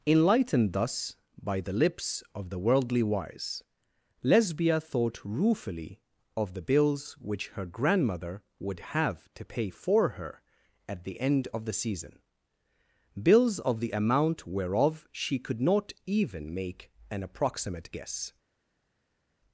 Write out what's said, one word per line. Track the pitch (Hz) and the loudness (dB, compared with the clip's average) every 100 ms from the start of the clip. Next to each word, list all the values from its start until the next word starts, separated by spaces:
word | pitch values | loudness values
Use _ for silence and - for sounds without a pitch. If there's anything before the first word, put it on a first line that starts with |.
| - | 4
Enlightened | 160 165 247 247 131 107 | 4 6 4 4 4 4
thus | 98 113 - - - _ - | 2 -2 -4 -10 -14 _ -10
by | - 98 | -4 -2
the | 92 | 0
lips | 98 170 - - - - | 2 2 2 -8 -8 -10
of | - 92 | -10 -8
the | 92 | -2
worldly | 101 135 123 123 | 2 2 2 0
wise, | 110 104 80 - - - _ _ _ _ _ _ | 2 0 -2 -10 -12 -12 _ _ _ _ _ _
Lesbia | 127 214 202 156 165 160 | 4 4 4 0 2 2
thought | - 127 117 - | 0 0 0 -2
ruefully | 104 113 214 226 - 85 80 98 _ _ _ | -6 0 2 2 -4 -8 -8 -12 _ _ _
of | - 101 | -4 -4
the | 92 | -4
bills | 85 143 147 143 - - | 0 2 2 0 -8 -12
which | 113 101 - | -6 -6 -6
her | - 90 | -8 -8
grandmother | 95 139 196 127 87 87 101 _ _ | -2 2 2 2 -2 -6 -8 _ _
would | 95 90 | -6 -6
have | - 156 147 87 _ | -6 -2 -2 -4 _
to | - | -16
pay | 107 - 104 | -8 -4 -4
for | - - 214 165 | -4 0 2 2
her | - 82 - _ _ _ _ - | -2 -10 -12 _ _ _ _ -10
at | 95 | -8
the | 92 - | -8 -2
end | 131 139 127 | 2 2 0
of | 113 | -4
the | 110 | -4
season, | - 113 92 80 - _ _ _ _ _ _ _ _ _ - | -4 -4 -4 -8 -18 _ _ _ _ _ _ _ _ _ 0
bills | 117 220 247 190 | 6 8 6 2
of | 135 113 | -2 0
the | 113 | 0
amount | 104 107 131 156 160 - | 2 4 4 2 0 -4
whereof | 95 90 101 147 160 _ | -2 0 2 2 0 _
she | - - 131 | -10 -4 -4
could | - 113 | -4 0
not | 139 202 - - - | 2 2 -2 -16 -2
even | 208 160 90 76 | 0 0 -4 -6
make | 87 92 90 - _ - | -6 -6 -8 -20 _ -10
an | 101 | -8
approximate | 92 - 135 - 104 85 - | -8 -2 -2 -2 -8 -8 -8
guess. | 78 69 - - _ _ _ _ _ _ _ _ _ _ _ _ | -12 -10 -10 -10 _ _ _ _ _ _ _ _ _ _ _ _